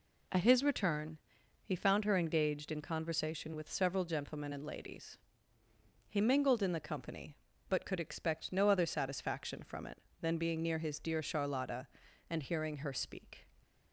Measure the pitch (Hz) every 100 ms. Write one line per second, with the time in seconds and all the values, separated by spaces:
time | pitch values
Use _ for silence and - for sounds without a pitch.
0 | _ _ _ 180 190 247 285 - 185 151
1 | 156 160 _ _ _ _ - 185 196 202
2 | 202 190 165 160 151 147 - 151 - 160
3 | 160 160 156 156 160 156 151 - 185 185
4 | 175 156 147 147 143 143 147 - - -
5 | - - _ _ _ _ _ _ _ _
6 | _ 202 220 277 277 240 190 170 - 147
7 | - 80 - - _ _ - 220 - 175
8 | 160 - 170 156 - 185 208 185 165 -
9 | 135 139 - 131 - - - - 55 -
10 | _ _ 165 165 165 165 165 160 156 143
11 | 165 160 151 156 143 135 127 123 135 -
12 | - - _ 165 135 165 156 147 147 131
13 | - - - - - - _ _ _